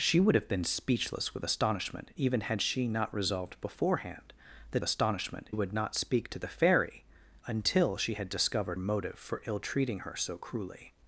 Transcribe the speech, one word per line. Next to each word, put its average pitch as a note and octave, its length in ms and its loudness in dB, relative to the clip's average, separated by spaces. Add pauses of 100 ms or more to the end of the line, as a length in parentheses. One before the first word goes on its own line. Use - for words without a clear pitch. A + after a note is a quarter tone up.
She - 180 4
would G#2 140 6
have A2 140 4
been F#2 160 0
speechless - 720 0
with - 80 -4
astonishment - 720 -2
even B2+ 260 2
had G#2+ 180 -2
she - 280 0
not A2 260 -2
resolved F#2 480 -2
beforehand - 720 -4 (380)
that - 120 0
astonishment G2+ 680 -2
would G2+ 220 0
not G#2+ 240 -2
speak - 320 0
to - 100 -8
the - 120 -6
Fairy E3 560 2 (420)
until A2 480 4
she G#2+ 200 -2
had G2 120 -4
discovered F#2 520 0
motive F#2+ 420 0
for - 280 -6
ill G#2 120 -2
treating B2 420 0
her - 140 -8
so - 220 -4
cruelly. - 580 -8 (120)